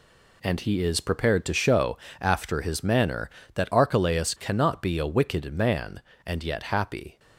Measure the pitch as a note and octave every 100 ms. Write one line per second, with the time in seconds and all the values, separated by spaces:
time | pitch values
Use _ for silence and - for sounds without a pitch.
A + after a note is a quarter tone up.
0 | _ _ _ _ F#2+ F2 - F#2+ F2 E2
1 | - F#2+ A#2+ G2 - F2+ - A2 B1 -
2 | - - F#2 F#2 - D2+ E2 D#2 F#2+ A#2+
3 | G2 A#1+ A1+ - - - F2+ A2+ C#3 A2+
4 | F2+ E2 E2 - - G#2 D#3 - F#2+ E2
5 | D2+ F#2+ C#3 D#2+ C#2+ D#2 A#2 E2+ G#1+ G1+
6 | _ - - E2+ D#2+ D2 - G2+ G2 -
7 | - _ _